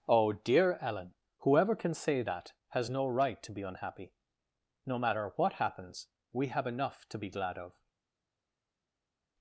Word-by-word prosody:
"Oh, 110 -2 +6
dear 180 - +5
Ellen, 90 -5 -5 0.3
whoever 165 +11 +6
can 175 -5 -2
say 145 -4 0
that, - - -5 0.2
has 125 -2 -1
no 135 +1 0
right 130 -3 +1
to 110 - -11
be 100 -1 -7
unhappy. 95 -1 -9 0.7
No 125 -2 -2
matter 110 -4 0
what - - +3
happens, 90 -1 -4 0.2
we 135 +3 0
have 125 - -2
enough 125 +3 -3
to 115 - -7
be 105 -2 -6
glad 95 -1 -4
of." 90 0 -13
120 Hz, 155 wpm, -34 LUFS, 100-135 Hz, 0.7 s, Oh